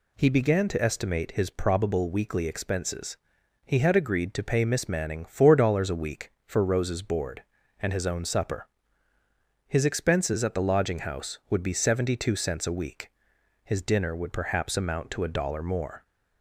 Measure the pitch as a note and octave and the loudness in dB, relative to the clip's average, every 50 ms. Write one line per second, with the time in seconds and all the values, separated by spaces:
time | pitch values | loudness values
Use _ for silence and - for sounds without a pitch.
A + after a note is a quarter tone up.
0 | _ _ _ - D3 C#3 C3 C#3 B2 D3 D3+ F#3 G#3 G3 - - A#2 A2+ - - | _ _ _ 2 2 4 4 4 4 4 2 2 2 0 0 0 0 0 0 -2
1 | - F#2+ F2 E2 E2+ - - - F#2+ - _ - - G#2+ F#2+ G2 A2 G2+ G2+ F#2 | -2 -2 0 -2 -2 -2 -2 -2 -2 -2 _ 0 2 2 4 4 2 2 2 0
2 | F2+ E2+ F2 G#2 G#2+ - - F#2 E2+ D#2+ - - - - G2 F#2 E2+ - - - | 0 0 0 -2 -2 0 -2 -2 -2 -2 -6 -8 -4 -4 -4 -2 -2 -6 -10 -10
3 | - - - _ _ _ _ _ _ _ _ _ _ - C#3+ B2+ C3+ E3+ F3+ G3 | -12 -14 -14 _ _ _ _ _ _ _ _ _ _ 0 0 2 4 4 4 2
4 | D#3 A#2 G2+ F2 F2 G2 - - G2+ - - A#2 A#2 A2+ B2 - - - F2+ D#2+ | 2 2 0 0 0 -2 -4 -6 -4 0 0 0 2 2 0 -2 -2 -4 -4 -4
5 | D#2 D#2 D#2 D#2+ D#2+ - - - C3+ D3 D#3 C#3+ A#2+ A2 G#2 G2 F#2+ F#2+ F2 E2+ | -4 -4 -6 -8 -10 -14 0 6 8 8 8 8 6 4 4 2 0 0 -2 -2
6 | D#2 D#2 C#2 _ - - _ _ _ _ - A2 G2 F#2 F#2 F#2 F2+ F2+ F2 E2+ | -4 -6 -6 _ -14 -20 _ _ _ _ 0 0 2 4 2 2 2 0 -4 -8
7 | G2 - E2+ D#2+ C#2 B1+ B1+ - - _ _ _ _ _ _ _ - G2 F#2+ F#2+ | -4 -4 -4 -4 -4 -6 -10 -16 -20 _ _ _ _ _ _ _ -4 -2 -2 -2
8 | F2 F#2 F2 F2 E2+ - - G#2 E2+ - - - - _ _ _ _ _ _ _ | -2 -2 -2 -4 -4 -2 -2 -2 -2 -2 -6 -8 -8 _ _ _ _ _ _ _
9 | _ _ _ _ _ _ _ _ _ _ _ _ _ _ - C#3 C3+ D3 - - | _ _ _ _ _ _ _ _ _ _ _ _ _ _ 0 2 2 2 -2 0
10 | _ E3+ E3+ F#3 F3 - G#2+ A2 A#2+ A2 - F#2 F#2+ F#2+ F#2+ G2 G2 - F2 E2+ | _ 2 2 2 2 0 -2 0 -2 -2 0 0 2 4 4 2 2 0 -4 -6
11 | - E2 C#2+ C2 - - - - _ _ G#2+ F#2 F2+ F#2+ F2 - - A#2+ A#2 B2 | -6 -8 -8 -8 -10 -12 -14 -14 _ _ -2 -2 0 -2 -2 0 2 2 2 2
12 | B2+ B2+ B2+ - - A#2+ G#2 - - - E2+ D#2 - E2+ E2+ F2+ E2+ C#2+ - _ | 0 -2 -2 0 0 -2 0 0 -2 -4 -4 -4 -4 -4 -4 -4 -6 -8 -10 _
13 | - _ _ _ _ _ _ _ _ _ _ _ _ - G#2+ F#2+ - - G#2+ G#2 | -20 _ _ _ _ _ _ _ _ _ _ _ _ -4 -4 -4 0 2 2 2
14 | F#2 E2 D#2+ E2+ F2 - - F#2 F2 - - F2 - - - - F#2+ E2+ D#2+ E2 | 2 0 -2 -4 -6 -6 -4 -6 -4 -2 -2 -2 -2 -2 -2 -2 -2 -2 -4 -4
15 | - - - - F2+ D#2+ E2 D#2 C#2+ C#2 D2+ D2+ E2 F2 F#2 F2+ D2+ C2+ - - | -6 -6 -4 -4 -4 -2 -2 -4 -4 -4 -4 -4 -4 -4 -4 -4 -4 -6 -10 -16
16 | _ _ _ _ _ _ _ _ | _ _ _ _ _ _ _ _